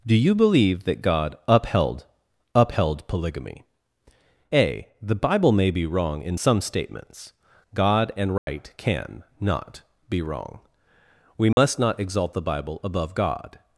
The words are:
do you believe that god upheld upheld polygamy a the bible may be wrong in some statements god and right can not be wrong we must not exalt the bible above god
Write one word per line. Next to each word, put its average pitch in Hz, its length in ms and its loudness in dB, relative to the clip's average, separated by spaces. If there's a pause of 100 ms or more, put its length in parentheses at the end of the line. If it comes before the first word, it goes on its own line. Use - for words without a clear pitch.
do 113 120 4
you 139 180 4
believe 147 520 4
that 80 180 -2
god 78 320 0 (120)
upheld 85 600 2 (480)
upheld 85 500 2
polygamy 73 560 -6 (880)
a 82 360 0 (120)
the 104 140 -4
bible 156 380 2
may 95 180 4
be 85 160 -2
wrong 80 380 -4
in 87 160 -4
some 107 260 2
statements - 720 -10 (400)
god 104 420 0
and 95 200 -2
right 73 420 -8
can 57 460 -4 (160)
not - 440 -4 (280)
be 90 100 -2
wrong 76 380 -8 (800)
we 110 100 4
must 127 300 2
not 113 220 0
exalt 95 320 -4
the 92 100 -6
bible 78 400 -6
above 87 320 -6
god - 460 -4 (180)